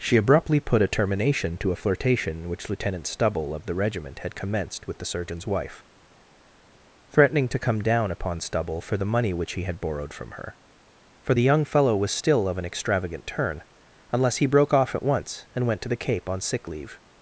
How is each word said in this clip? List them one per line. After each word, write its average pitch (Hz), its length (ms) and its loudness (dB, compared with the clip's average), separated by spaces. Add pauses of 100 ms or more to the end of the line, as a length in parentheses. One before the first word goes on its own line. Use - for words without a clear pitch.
She - 140 2
abruptly 143 440 4
put 117 220 2
a 98 60 4
termination 98 720 0
to 92 120 0
a 87 40 2
flirtation 87 760 -2
which 87 220 -6
Lieutenant 92 340 -4
Stubble 80 480 0
of 76 140 -8
the 87 80 -2
regiment 92 440 -4
had 90 140 -8
commenced 98 540 -6
with - 100 -8
the - 80 -10
Surgeon's 87 400 -6
wife, 95 400 -4 (1200)
threatening 143 420 4
to 131 100 -2
come 110 240 -2
down 110 260 0
upon 87 300 -4
Stubble 82 420 -4
for - 160 -4
the 98 80 -2
money 113 260 0
which 85 220 -4
he 92 80 -4
had 85 180 -4
borrowed 73 320 -4
from 58 200 -14
her - 260 -14 (640)
(for 131 140 2
the 120 80 4
young 143 240 6
fellow 131 320 4
was 98 140 2
still 120 360 2
of 90 80 -2
an 90 80 -4
extravagant 87 600 -2
turn) 87 360 -4 (480)
unless 123 280 2
he 147 80 4
broke 143 260 6
off 135 220 4
at - 80 -2
once - 520 -2
and 123 140 0
went 107 140 0
to 117 80 -6
the 120 100 -2
Cape 98 300 -2
on 95 100 -2
sick - 300 -4
leave. 76 320 -10 (220)